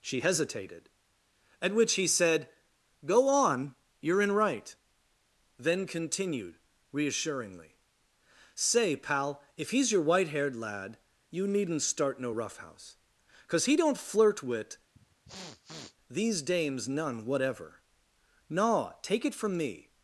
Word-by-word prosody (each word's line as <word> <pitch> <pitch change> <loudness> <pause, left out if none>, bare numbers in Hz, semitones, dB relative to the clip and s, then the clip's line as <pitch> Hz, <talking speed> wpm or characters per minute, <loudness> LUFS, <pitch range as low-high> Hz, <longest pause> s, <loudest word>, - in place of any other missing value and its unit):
She 130 -2 -4
hesitated, 160 - -2 0.7
at 180 +4 0
which 230 0 +5
he 190 -2 +1
said, 170 -3 +4 0.6
"Go 255 +2 +5
on 145 - +3 0.3
you're 175 +7 +2
in 205 0 +3
right;" 210 -3 0 0.8
then 175 +4 0
continued, 165 - -4 0.3
reassuringly: 130 - -4 0.8
"Say, 230 -11 +3
pal, 140 +1 -3
if 155 +6 -7
he's 255 0 +3
your 195 -4 +4
white 170 +3 +3
haired 145 -3 -2
lad, 105 -1 -9 0.3
you 190 +5 -3
needn't 200 -7 0
start 140 -4 0
no 120 -1 -5
roughhouse, 115 -2 -10 0.5
'cause 170 -1 +2
he 275 - +5
don't 310 -5 +3
flirt 210 -2 +3
wit' 120 -4 -6 1.3
these 200 -3 -1
dames 145 -8 -1
none 135 -6 -4
whatever. 130 -2 -3 0.7
Naw! 210 +6 +1
Take 215 +9 -1
it 290 - -1
from 205 -5 -3
me." 135 - -6
160 Hz, 125 wpm, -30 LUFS, 135-200 Hz, 1.3 s, which